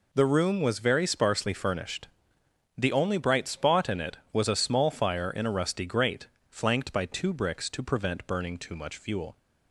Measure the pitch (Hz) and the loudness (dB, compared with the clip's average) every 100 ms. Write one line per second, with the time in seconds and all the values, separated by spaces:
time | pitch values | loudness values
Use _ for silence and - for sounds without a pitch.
0 | _ 131 139 147 180 196 135 104 120 135 | _ 2 6 6 4 2 0 2 2 4
1 | 180 - 107 104 104 92 98 87 82 - | 2 2 2 4 -2 -2 -2 -2 -6 -10
2 | - _ _ _ _ _ _ - 127 127 | -12 _ _ _ _ _ _ -2 0 2
3 | 185 202 127 131 - - 147 175 - 90 | 0 0 2 0 0 0 4 4 2 -4
4 | 80 - _ 110 107 101 - 120 151 - | -4 -8 _ 0 2 0 2 2 2 0
5 | 101 87 90 - 113 98 87 - 90 113 | 0 0 -4 -2 -2 0 -2 -4 -2 0
6 | 123 - - _ _ - 110 120 - 104 | 0 -2 -14 _ _ -2 0 2 0 -2
7 | 92 - 185 156 95 82 - - 127 120 | -2 -2 -2 0 -2 -2 -6 -8 -2 -2
8 | 95 87 - 92 87 87 - 82 76 - | 0 -4 -4 -4 -2 -8 -8 -10 -8 -8
9 | - 101 80 - _ _ _ | -4 -4 -6 -12 _ _ _